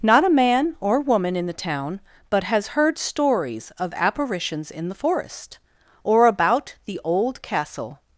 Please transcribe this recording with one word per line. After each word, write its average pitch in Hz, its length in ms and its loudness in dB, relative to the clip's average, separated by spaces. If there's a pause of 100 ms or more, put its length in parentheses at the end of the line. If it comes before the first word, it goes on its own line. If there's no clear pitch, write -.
Not 233 220 6
a 392 40 2
man 269 500 4
or 208 200 2
woman 202 360 0
in 175 100 -2
the 170 80 -4
town 160 480 -6 (280)
but 196 160 0
has 208 240 0
heard 302 280 0
stories 170 800 -2
of 185 180 -4
apparitions 180 760 -4
in 165 180 -8
the 190 60 -8
forest, - 680 -6 (440)
or 226 240 4
about 202 480 0 (100)
the 196 180 -8
old 208 380 -2
castle. 147 580 -6 (180)